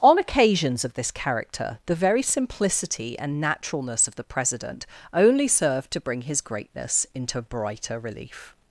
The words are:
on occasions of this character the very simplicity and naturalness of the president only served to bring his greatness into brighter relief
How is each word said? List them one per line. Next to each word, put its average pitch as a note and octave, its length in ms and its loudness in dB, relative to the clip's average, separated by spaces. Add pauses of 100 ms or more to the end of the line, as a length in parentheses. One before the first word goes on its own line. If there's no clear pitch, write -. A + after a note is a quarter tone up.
on D4+ 140 10
occasions G3 640 4
of F3 120 -4
this - 160 -4
character - 720 -4
the F3+ 80 -2
very F#3+ 300 2
simplicity F#3 960 -2
and C#3+ 200 -4
naturalness C#3+ 680 -2
of - 80 -14
the - 80 -10
president - 640 -4 (260)
only B3+ 340 4
served C3+ 440 0
to D#3 100 -4
bring B2 200 -4
his C#3 200 -4
greatness - 720 -4
into B2+ 260 -6
brighter A2+ 600 -6
relief - 560 -12 (140)